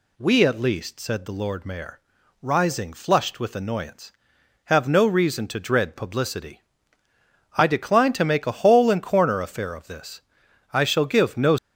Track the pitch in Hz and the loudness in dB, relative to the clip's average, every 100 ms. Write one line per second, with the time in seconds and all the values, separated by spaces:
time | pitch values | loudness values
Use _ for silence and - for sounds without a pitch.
0 | _ _ 131 254 156 113 123 90 - - | _ _ 0 4 4 2 -2 -2 -6 -12
1 | - 110 92 98 104 95 92 90 76 - | -6 -6 -6 -6 -4 -6 -8 -10 -12 -16
2 | _ _ _ _ 127 151 180 139 90 - | _ _ _ _ -2 0 0 -4 -10 -10
3 | - 180 - - 117 101 98 113 76 - | 0 0 0 -8 -8 -6 -6 -6 -8 -14
4 | - _ _ _ _ _ - 156 131 165 | -20 _ _ _ _ _ 0 0 2 2
5 | 220 180 170 123 107 107 92 123 90 - | 2 2 0 -2 -8 -8 -2 0 0 -6
6 | 95 110 127 92 80 - _ _ _ _ | -8 -6 -6 -8 -12 -20 _ _ _ _
7 | _ _ _ _ _ - 160 147 - 208 | _ _ _ _ _ 0 0 0 2 2
8 | 262 - 156 151 - - 196 240 233 190 | 2 0 0 0 -2 2 6 6 6 0
9 | - 196 165 98 90 - 92 82 - 82 | 2 2 2 0 -4 -6 -8 -8 -12 -16
10 | - - _ _ _ _ _ 131 143 - | -14 -20 _ _ _ _ _ -2 0 0
11 | 143 240 156 - 143 151 _ | 2 2 2 2 2 2 _